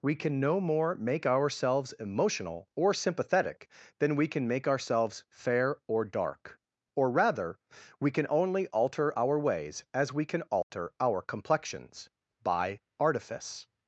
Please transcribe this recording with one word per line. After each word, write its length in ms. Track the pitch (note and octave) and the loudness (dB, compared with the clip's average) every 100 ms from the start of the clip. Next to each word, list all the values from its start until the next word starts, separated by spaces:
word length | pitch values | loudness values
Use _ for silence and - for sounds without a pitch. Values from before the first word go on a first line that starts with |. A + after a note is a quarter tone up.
We 120 | C3+ | -2
can 240 | D#3 D#3 C#3 | -2 -2 0
no 200 | C#3 F#3+ | 2 2
more 360 | F3 D#3 D#3+ | 2 2 0
make 320 | F3+ A2 D3+ C#3 | 0 -2 0 2
ourselves 640 | C3 C#3+ - B2+ C3+ C3 | 2 2 0 0 0 -2
emotional 720 | - G#2 G2+ G3+ - F2+ E2+ - | -8 -4 0 0 0 -6 -8 -10
or 160 | - F#3+ | 0 2
sympathetic 760 | F#3+ F#3 E3+ - F#3 F2+ - - - - _ | 2 -2 -2 0 0 0 -8 -20 -20 -20 _
than 160 | D3 | 0
we 120 | D3 D#3 | 2 0
can 200 | D#3 A#2+ | 0 0
make 200 | C3 C#3+ | 0 0
ourselves 580 | C3+ - A#2 A2+ - _ | -2 0 0 0 -4 _
fair 500 | - - B2 C3 D3 - | -6 0 2 2 -2 -2
or 180 | A2+ | -2
dark, 540 | G#2+ G#2 E2 C#2+ - - _ _ _ | 0 -2 -2 -4 -18 -20 _ _ _
or 160 | - C3 | 0 2
rather, 480 | C3 A3 C3 E2+ - _ - - - | 4 2 2 -4 -8 _ -20 -20 -2
we 120 | C#3+ | 0
can 140 | D3 - | 0 2
only 380 | D3+ F#3 F#3+ F#3+ | 2 2 0 0
alter 480 | A2 C3 - D3 - | 0 0 2 -2 2
our 220 | B2+ D3 | 2 2
ways 460 | D3 F2 D2 - - | 2 0 -4 -10 -6
as 200 | C3 C#3+ | -2 -2
we 120 | C#3 | -2
can 180 | D3+ E3+ | -2 -4
alter 500 | - G2 - F#2+ E2+ _ | -2 -2 -2 -6 -8 _
our 200 | B2 F#2+ | 0 0
complexions, 880 | - A2 - D#3 - C#2+ B1 - - _ _ _ | -4 -10 0 0 0 -12 -14 -20 -20 _ _ _
by 360 | F#2 F2 F#2 G2+ _ - | -2 0 -2 -6 _ -2
artifice. 680 | D3+ B2+ - A#2 - - - _ | 0 0 -6 -12 -12 -16 -18 _